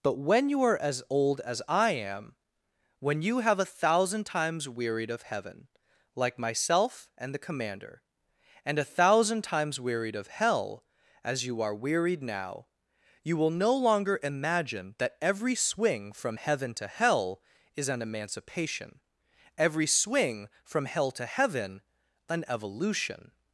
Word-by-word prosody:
But 140 -2 +2
when 215 - +4
you 285 -2 +1
are 230 -3 +5
as 140 -3 -2
old 140 0 +2
as 120 -2 -5
I 210 +8 +4
am; 105 - -6 0.6
when 145 +2 0
you 225 +8 +1
have 220 -4 +4
a 195 - 0
thousand 190 +6 +2
times 160 -5 -2
wearied 115 -2 -3
of 115 - -7
heaven, - - -10 0.5
like 125 -1 -1
myself 170 - +1
and 130 +3 -8
the - - -8
Commander, 115 - -7 0.6
and 145 +1 0
a 145 - -2
thousand 215 +4 +6
times 150 -6 -1
wearied 115 -3 -3
of 100 -2 -7
hell, - - 0 0.4
as 125 +1 -1
you 120 -2 -4
are 105 -1 -1
wearied 165 +7 0
now, 100 -6 -7 0.6
you 165 +1 -1
will 160 0 +3
no 205 +9 +3
longer 210 -6 +3
imagine 140 - -2
that 125 - -2
every 215 +6 +1
swing 195 - +1
from 110 +2 -6
heaven 135 -2 -2
to - - -7
hell 95 +1 +2 0.3
is 140 -2 -1
an 130 -3 -2
emancipation, 110 - -6 0.6
every 155 0 +3
swing 150 - +3 0.2
from 155 -3 -2
hell 130 0 -1
to 125 -1 -7
heaven 100 - -1 0.5
an 165 -1 -2
evolution. 120 - -3
145 Hz, 150 wpm, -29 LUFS, 115-185 Hz, 0.6 s, thousand